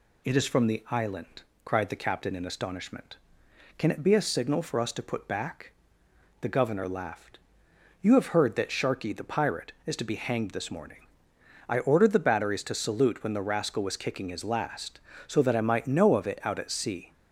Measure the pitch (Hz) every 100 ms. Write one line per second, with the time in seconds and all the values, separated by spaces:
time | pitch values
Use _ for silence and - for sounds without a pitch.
0 | _ _ - 131 127 135 117 110 - 120
1 | 110 95 - - _ _ - 113 101 101
2 | - 92 101 92 90 - 101 90 - -
3 | _ - _ _ _ _ - - 160 -
4 | 165 208 - - 123 151 160 120 120 -
5 | - - - 101 127 - - _ _ _
6 | _ _ _ _ 117 135 117 101 92 92
7 | 87 85 - - _ _ _ _ _ _
8 | 196 262 - 170 127 110 - - 135 131
9 | 110 98 95 - 147 82 - - - 151
10 | 113 107 - 117 104 90 - 82 73 -
11 | - _ _ _ _ - - 123 - 156
12 | 220 208 156 107 104 98 - 110 - 107
13 | 131 98 110 104 98 104 104 - 98 -
14 | - - 95 90 98 113 98 - - -
15 | - - - 156 127 117 110 117 - 143
16 | 208 120 98 - 110 92 - - 117 90
17 | - _ _